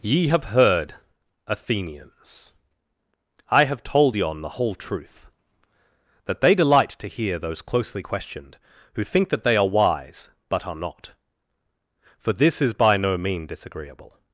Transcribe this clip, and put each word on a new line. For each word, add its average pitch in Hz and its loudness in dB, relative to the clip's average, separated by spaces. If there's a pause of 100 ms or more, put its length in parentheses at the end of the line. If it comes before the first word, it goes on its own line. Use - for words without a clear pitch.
Ye 147 0
have 156 0
heard, 101 2 (500)
Athenians. 85 -8 (960)
I 143 4
have 135 -6
told 143 2
yon 80 -2
the 76 -8
whole 117 -4
truth - -10 (1000)
that 95 -6
they 165 6
delight 143 4 (100)
to 104 -10
hear 95 -4
those 82 -6
closely 113 -4
questioned 78 -10 (380)
who 107 -4
think 190 0
that 123 -4
they 117 2
are 101 4
wise 90 -2 (180)
but - -4
are 85 -8
not: 80 -10 (1040)
for 110 -2
this 135 2
is 123 2
by 107 4
no 98 0
mean 87 -4
disagreeable. - -14 (160)